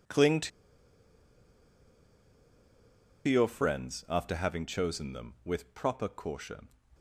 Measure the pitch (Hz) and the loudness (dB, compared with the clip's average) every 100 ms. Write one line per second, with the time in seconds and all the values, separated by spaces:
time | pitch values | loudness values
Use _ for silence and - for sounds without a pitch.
0 | _ 147 147 156 - - _ - _ _ | _ 4 4 4 -2 -12 _ -20 _ _
1 | - - - - - - _ _ - _ | -20 -20 -20 -20 -20 -20 _ _ -20 _
2 | - _ _ - - - - _ - _ | -20 _ _ -20 -20 -20 -20 _ -20 _
3 | _ - 139 127 113 - 85 69 64 - | _ -4 2 6 4 4 0 0 -4 -10
4 | - 85 - 82 90 85 80 - 90 - | -2 -2 0 -2 -2 -2 -4 -2 -2 -2
5 | 71 64 58 - 85 87 - - 135 123 | -8 -10 -12 -14 -4 -4 -4 -4 -4 -2
6 | 101 - - 71 - - - _ _ - | -8 -6 -8 -8 -10 -14 -14 _ _ -20